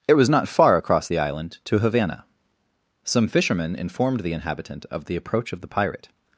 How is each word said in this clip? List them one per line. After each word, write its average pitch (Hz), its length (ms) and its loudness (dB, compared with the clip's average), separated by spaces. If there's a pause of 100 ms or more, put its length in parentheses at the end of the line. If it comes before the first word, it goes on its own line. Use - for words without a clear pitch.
It 151 80 6
was 131 140 6
not 147 180 2
far 127 300 6
across 82 300 0
the 85 140 -2
island 76 460 -4
to 107 140 0
Havana. 107 460 0 (800)
Some 117 220 2
fishermen 87 480 -2
informed 127 460 -2
the 85 120 -2
inhabitant 76 580 -8
of 80 160 -8
the 87 100 -4
approach 113 360 -4
of 90 80 -12
the - 60 -14
pirate. - 420 -4 (300)